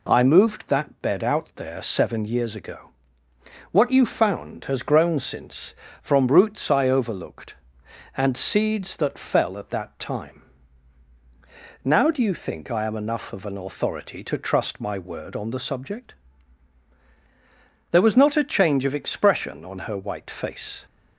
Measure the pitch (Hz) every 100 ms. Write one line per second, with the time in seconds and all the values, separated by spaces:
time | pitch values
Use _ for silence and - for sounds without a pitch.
0 | - 120 127 165 220 - - 139 - -
1 | 117 98 113 151 - - 80 87 - -
2 | 110 113 107 120 117 104 90 85 - _
3 | _ _ _ _ - - - 180 233 262
4 | 247 - 214 147 76 - - 131 - 151
5 | 170 156 - 85 73 - - - - -
6 | - 139 127 156 214 - - 139 131 135
7 | 120 95 82 - - - _ _ _ -
8 | - - 135 123 - 208 214 214 185 -
9 | 143 - - 180 90 98 101 117 104 _
10 | - 123 76 - _ _ _ _ _ _
11 | _ _ _ _ _ - - - 131 160
12 | 285 311 220 175 - 82 - 113 110 107
13 | 107 113 - 101 101 98 92 - 110 80
14 | - 90 - 143 - 139 - - 107 101
15 | 90 82 80 110 107 127 - 127 131 220
16 | - - _ _ _ _ _ _ _ _
17 | _ _ _ _ _ _ _ _ _ 175
18 | 214 233 285 294 285 - 170 143 131 143
19 | - - 202 - - 73 85 95 - 101
20 | 98 80 - - 147 - - - - _
21 | _